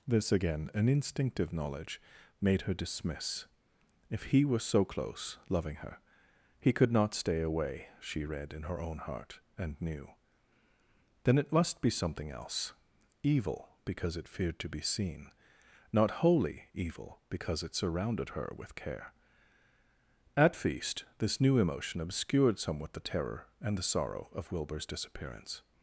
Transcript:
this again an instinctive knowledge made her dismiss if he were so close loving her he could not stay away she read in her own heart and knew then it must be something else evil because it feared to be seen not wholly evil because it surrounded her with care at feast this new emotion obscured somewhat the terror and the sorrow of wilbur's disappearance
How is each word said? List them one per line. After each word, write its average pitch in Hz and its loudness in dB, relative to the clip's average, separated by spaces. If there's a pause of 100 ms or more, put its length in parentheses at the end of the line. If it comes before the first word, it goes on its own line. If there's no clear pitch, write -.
this 113 4
again 82 2
an 107 4
instinctive 131 0
knowledge 73 -6 (380)
made 98 4
her 98 0
dismiss - -4 (640)
if - -6
he 139 6
were 127 2
so 104 4
close - -6 (100)
loving 80 -2
her - -12 (600)
he 131 4
could 120 4
not 107 4
stay 82 0
away 80 -2 (120)
she - -6
read 73 -6
in 78 -10
her 85 -6
own 80 -6
heart - -10 (160)
and 80 -6
knew 78 -6 (1120)
then 127 8
it 143 0
must 165 2
be 120 4
something 76 -4
else - -8 (500)
evil 127 0
because 85 -2
it 80 -8
feared 85 -2
to 87 -6
be 76 -6
seen 76 -4 (600)
not 107 4
wholly 160 4
evil - -6
because 85 -4
it - -10
surrounded 87 -2
her - -6
with - -14
care - -10 (1200)
at 151 6
feast - -4 (120)
this - -2
new 131 8
emotion 82 0
obscured 110 2
somewhat 76 -4
the - -10
terror 65 -4 (120)
and 104 -2
the 92 -2
sorrow 53 -2
of - -8
wilbur's 78 -4
disappearance - -10 (200)